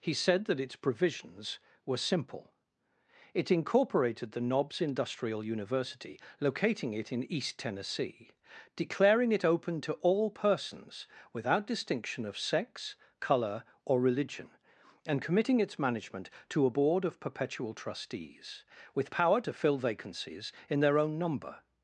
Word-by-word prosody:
He 165 -4 -1
said 185 +6 +4
that 200 - 0
its 135 -1 -5
provisions 130 - -2 0.3
were - - 0
simple. - - -3 0.8
It - - 0
incorporated 160 - +3
the 120 - -5
Knobs 135 +6 0
Industrial 125 -7 -2
University, 125 +5 -4 0.2
locating 145 - +1
it 110 +3 -6
in 125 +6 -4
East 145 -7 -2
Tennessee, 100 0 -5 0.4
declaring 220 +4 +5
it 205 -4 +3
open 165 0 +2
to 155 - -3
all 200 +4 +4
persons 205 -1 -1 0.3
without 125 - +1
distinction 210 - -3
of 100 -1 -7
sex, - - -2 0.2
color - - +1 0.2
or 130 -2 +3
religion, 130 +2 0 0.5
and 140 -3 0
committing 225 +9 +3
its 200 -6 0
management 105 - -3 0.2
to 145 -4 +3
a 130 - +4
board 150 +9 +3
of 170 - -2
perpetual - - -5
trustees, - - -10 0.3
with 135 - -2
power 175 +7 +5
to - - -5
fill 145 -4 +2
vacancies 120 -5 -5 0.2
in 145 -1 +1
their 145 0 +6
own 155 +1 +2
number. 165 -6 -4
145 Hz, 135 wpm, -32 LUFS, 125-180 Hz, 0.8 s, their